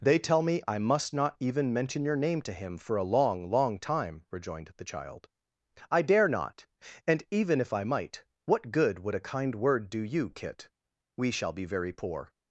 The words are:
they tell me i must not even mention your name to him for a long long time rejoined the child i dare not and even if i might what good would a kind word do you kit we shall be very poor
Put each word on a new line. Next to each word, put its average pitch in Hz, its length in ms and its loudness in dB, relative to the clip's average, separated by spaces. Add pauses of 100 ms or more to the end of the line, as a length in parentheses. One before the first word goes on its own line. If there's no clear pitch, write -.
they 160 140 6
tell 165 240 2
me 165 260 0
i 107 120 -2
must 127 340 0
not 143 260 0
even 127 340 0
mention 131 300 -2
your 147 120 0
name 151 280 0
to 107 100 -6
him 90 260 -8
for - 180 -2
a 98 60 2
long 95 480 2
long 117 260 2
time 92 540 -4
rejoined 82 460 -8
the - 60 -12
child 69 460 -10 (640)
i 170 100 6
dare 196 260 6
not 92 380 -2 (400)
and 160 240 4
even 180 320 2
if 120 100 0
i 101 120 0
might 110 420 -4 (200)
what 165 260 2
good 113 280 2
would 98 140 -4
a 98 60 -2
kind 135 340 -4
word 110 380 0
do 113 100 -4
you 120 300 -4
kit - 380 -12 (480)
we 123 120 0
shall 98 240 -2
be 92 120 -6
very 90 280 -2
poor 78 380 -6 (180)